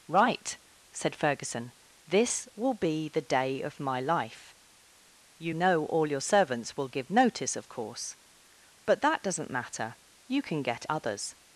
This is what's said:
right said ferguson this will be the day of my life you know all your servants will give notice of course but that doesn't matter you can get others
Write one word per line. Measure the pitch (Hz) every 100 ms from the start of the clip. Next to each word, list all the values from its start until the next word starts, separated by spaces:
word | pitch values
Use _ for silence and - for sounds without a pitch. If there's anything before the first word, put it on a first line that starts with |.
| -
right | 175 240 - - - - - -
said | - 151
ferguson | - 151 135 - 120 120 - - - -
this | 185 240 - -
will | - 262
be | 233 170 156 156
the | -
day | - 135 131 135
of | 147 -
my | 139 127
life | 131 165 110 - - - _ _ _ _ - - _ -
you | 165
know | 160 180 170 151
all | 160 156
your | 139
servants | - 208 160 120 110 -
will | 135
give | 139 127
notice | 208 254 - 131 -
of | -
course | - 107 117 - - - - - - - - -
but | 202
that | 294 320
doesn't | 196 175 -
matter | 127 120 - 117 - _ - -
you | 262
can | - 156
get | 123 117 -
others | 151 - 104 - - -